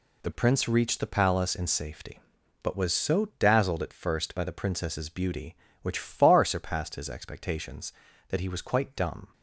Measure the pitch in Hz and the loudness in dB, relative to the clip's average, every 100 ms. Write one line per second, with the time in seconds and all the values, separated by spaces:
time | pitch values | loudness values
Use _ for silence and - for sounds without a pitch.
0 | _ _ - - 120 135 - 117 117 - | _ _ -8 0 2 2 2 2 2 -2
1 | 110 - 95 92 92 - 90 - 78 - | -2 2 4 4 0 -2 -2 -2 -4 -10
2 | - - _ _ _ _ - 95 92 - | -14 -14 _ _ _ _ -4 0 0 0
3 | - 175 214 _ 104 110 95 82 78 - | 0 0 0 _ 6 6 4 0 -4 -4
4 | 90 80 - - 85 - 101 92 85 85 | -2 -2 -2 -4 -6 -2 -4 -2 -4 -6
5 | 80 - 92 76 69 - _ _ 95 - | -8 -4 -2 -2 -8 -14 _ _ -6 -6
6 | - - 147 175 107 85 - 80 78 - | -10 4 6 8 4 -2 -2 -4 -4 -8
7 | 71 60 - - - 80 - 65 - _ | -10 -10 -10 -8 -4 -4 -6 -10 -12 _
8 | _ _ _ 85 92 90 - 127 139 - | _ _ _ -2 -2 -4 0 -2 0 -2
9 | 85 - 98 _ | -4 -4 -16 _